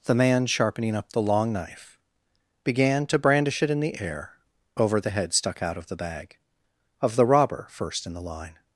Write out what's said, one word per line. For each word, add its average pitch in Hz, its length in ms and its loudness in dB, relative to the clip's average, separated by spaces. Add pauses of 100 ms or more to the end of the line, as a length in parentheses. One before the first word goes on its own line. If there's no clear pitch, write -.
"The 123 100 2
man 127 320 2
sharpening 113 480 -2
up 104 160 -6
the 117 100 0
long 107 320 2
knife - 460 -10 (640)
began 135 440 0
to 156 120 0
brandish 143 420 2
it 151 80 0
in 147 100 0
the 151 220 -4
air 76 360 -10 (400)
over 107 220 4
the 101 100 -2
head 98 240 -2
stuck - 280 -2
out 85 160 -4
of 85 100 -14
the 95 80 -8
bag 82 420 -10 (640)
of 113 140 -2
the 123 100 6
robber 139 440 4
first - 360 -8
in 87 80 -10
the 87 80 -10
line. 82 360 -10 (180)